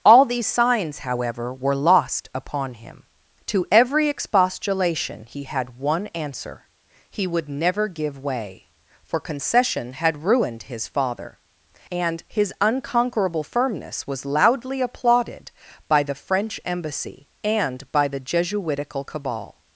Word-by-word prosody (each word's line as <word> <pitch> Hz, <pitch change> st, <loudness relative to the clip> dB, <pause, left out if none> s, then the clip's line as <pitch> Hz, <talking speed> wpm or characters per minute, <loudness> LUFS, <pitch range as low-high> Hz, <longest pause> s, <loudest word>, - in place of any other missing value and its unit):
All 245 Hz, +5 st, +11 dB
these 240 Hz, -3 st, -1 dB
signs, 235 Hz, -11 st, +2 dB
however, 120 Hz, -1 st, -3 dB
were 135 Hz, +2 st, 0 dB
lost 170 Hz, +6 st, +4 dB
upon 135 Hz, 0 st, -5 dB
him. 115 Hz, 0 st, -17 dB, 0.4 s
To 190 Hz, -3 st, 0 dB
every 270 Hz, +8 st, +6 dB
expostulation 185 Hz, -, 0 dB
he 140 Hz, +4 st, -9 dB
had 125 Hz, -3 st, -5 dB
one 155 Hz, +9 st, -1 dB
answer: 150 Hz, -, -8 dB, 0.4 s
he 195 Hz, -3 st, -2 dB
would 170 Hz, -3 st, -2 dB
never 180 Hz, +9 st, 0 dB
give 155 Hz, -6 st, -5 dB
way; 125 Hz, -9 st, -6 dB, 0.3 s
for -, -, -3 dB
concession 150 Hz, -, +1 dB
had 155 Hz, +1 st, 0 dB
ruined 185 Hz, -, +2 dB
his 115 Hz, -4 st, -6 dB
father; 130 Hz, -4 st, -3 dB, 0.5 s
and 170 Hz, -2 st, -2 dB
his 205 Hz, -3 st, 0 dB
unconquerable 220 Hz, -6 st, +1 dB
firmness 240 Hz, -, -2 dB
was 135 Hz, -1 st, -5 dB
loudly 240 Hz, -, +3 dB
applauded 245 Hz, -1 st, +1 dB, 0.4 s
by 150 Hz, -2 st, +5 dB
the 140 Hz, 0 st, -4 dB
French 195 Hz, +9 st, -2 dB
embassy 155 Hz, -5 st, -5 dB, 0.2 s
and 190 Hz, -12 st, -1 dB
by 145 Hz, -1 st, +3 dB
the 140 Hz, -1 st, -6 dB
Jesuitical 150 Hz, -2 st, -2 dB
cabal. 140 Hz, -6 st, -7 dB
160 Hz, 130 wpm, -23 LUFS, 140-210 Hz, 0.5 s, All